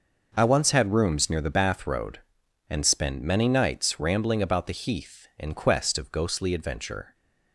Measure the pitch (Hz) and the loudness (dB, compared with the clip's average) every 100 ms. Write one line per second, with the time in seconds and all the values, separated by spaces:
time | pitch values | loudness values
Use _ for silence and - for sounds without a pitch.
0 | _ _ _ - 117 139 151 143 101 110 | _ _ _ 0 4 4 4 2 4 4
1 | 101 76 - 80 76 95 95 92 - 64 | 2 2 0 0 0 2 2 0 -4 -4
2 | 52 - _ _ _ _ _ 76 - - | -4 -12 _ _ _ _ _ 0 0 2
3 | 73 67 73 98 120 131 101 - - - | -2 -4 -2 2 2 2 0 0 -4 -2
4 | 80 101 110 113 92 92 - 92 - 92 | 0 0 0 -2 0 0 -2 -8 -6 -6
5 | - - - - 76 76 - 76 - - | -8 -20 -20 -10 -8 -2 0 2 0 -4
6 | 76 78 85 - 92 85 - 62 - 50 | -4 -4 -2 -2 -2 -2 -4 -8 -8 -10
7 | - _ _ _ _ | -12 _ _ _ _